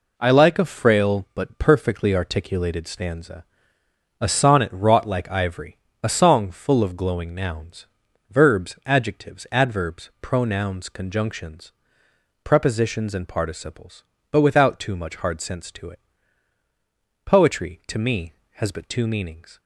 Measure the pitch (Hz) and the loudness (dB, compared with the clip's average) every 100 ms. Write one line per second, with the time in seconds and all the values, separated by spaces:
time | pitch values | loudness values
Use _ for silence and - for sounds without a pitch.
0 | _ _ 123 135 160 170 170 - 120 107 | _ _ 4 6 6 4 -4 2 4 4
1 | 101 101 - - 95 _ - 147 - 101 | 2 0 -4 -10 -10 _ 4 4 2 -2
2 | 104 92 87 101 - 92 87 82 80 - | 0 0 -2 -6 -4 -4 -2 -6 -10 -8
3 | 90 82 85 80 _ _ _ _ _ _ | -8 -8 -12 -18 _ _ _ _ _ _
4 | _ _ 110 - 143 143 104 95 107 113 | _ _ -4 2 4 4 2 0 4 4
5 | 107 92 - 95 90 82 87 _ _ _ | 2 -8 -4 -4 -4 -6 -16 _ _ _
6 | 113 - 175 135 98 - - 135 98 90 | -6 4 4 4 0 -8 0 2 2 -2
7 | 92 87 85 87 92 82 80 - - _ | -4 -4 -6 -8 -8 -8 -14 -20 -20 _
8 | _ _ _ - 151 101 87 - - 139 | _ _ _ 4 4 4 -4 -14 -2 -2
9 | 110 - - 95 - 123 135 107 85 82 | -2 -10 -18 -18 -6 -2 0 -2 -6 -8
10 | - _ - 127 120 98 101 92 - - | -20 _ -4 -2 -2 -2 -4 -8 -12 -12
11 | 95 104 110 - 85 78 - _ _ _ | -6 -4 -4 -6 -14 -16 -20 _ _ _
12 | _ _ _ _ - 151 147 110 113 - | _ _ _ _ 0 2 2 0 -2 -2
13 | 107 95 87 87 82 - 80 - 85 - | -6 -6 -6 -6 -6 -8 -14 -16 -20 -20
14 | _ _ _ 151 147 143 135 - - 90 | _ _ _ 2 4 4 2 0 -8 -8
15 | 82 - 90 82 - 90 - - 87 85 | -8 -6 -6 -6 -10 -12 -12 -16 -16 -18
16 | _ _ _ _ _ _ _ _ _ _ | _ _ _ _ _ _ _ _ _ _
17 | _ _ - 196 160 - 87 87 - 110 | _ _ 2 4 4 2 -10 -14 -10 -6
18 | 117 110 82 _ _ _ 107 87 - - | -4 -4 -8 _ _ _ -6 -6 -8 -4
19 | 113 110 87 80 - - | -2 -4 -8 -12 -20 -20